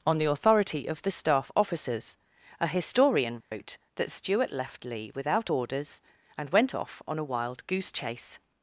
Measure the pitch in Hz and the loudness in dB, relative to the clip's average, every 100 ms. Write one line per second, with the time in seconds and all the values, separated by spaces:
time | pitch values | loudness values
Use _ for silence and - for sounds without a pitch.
0 | - 160 156 143 220 220 196 151 120 156 | 0 6 6 8 6 6 4 -4 -6 -4
1 | 196 - - 139 - - 208 160 - 113 | -2 0 2 2 2 0 0 -2 -4 -4
2 | - - _ _ _ - 165 170 - - | -4 -8 _ _ _ -4 -2 0 0 4
3 | 285 175 117 117 _ 110 - - _ - | 4 4 -2 -6 _ -12 -12 -18 _ -8
4 | - - - 208 254 131 127 - 123 113 | -4 -4 -2 -2 -2 -4 -8 -10 -10 -8
5 | 110 135 135 196 220 143 120 135 147 - | -8 -6 -2 -2 0 -2 -2 -6 -6 -10
6 | _ _ _ - 143 185 254 123 - - | _ _ _ -12 0 2 2 -4 -8 -10
7 | - 156 147 120 120 127 - 190 - - | -8 -8 -6 -6 -6 -10 -6 -4 -4 -6
8 | 127 120 - - _ _ | -8 -8 -10 -12 _ _